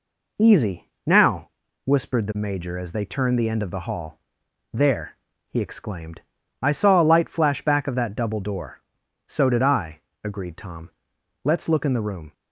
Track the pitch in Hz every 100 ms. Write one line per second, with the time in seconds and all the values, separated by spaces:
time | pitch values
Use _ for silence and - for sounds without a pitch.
0 | _ _ _ - 226 190 110 87 _ _
1 | - 196 160 90 - _ _ _ - 139
2 | - 120 104 104 104 95 87 90 90 107
3 | 104 - 127 123 113 110 98 92 85 95
4 | 78 - _ _ _ _ _ 110 143 95
5 | 78 _ _ _ _ 123 101 - - 90
6 | 82 82 _ _ _ _ 135 147 202 185
7 | 156 165 165 - 151 139 - 147 139 123
8 | 117 113 117 107 101 95 73 - _ _
9 | _ _ - - 135 120 135 127 80 76
10 | _ _ 107 101 90 80 95 82 85 _
11 | _ _ _ _ 139 165 - 156 147 123
12 | 104 92 76 _ _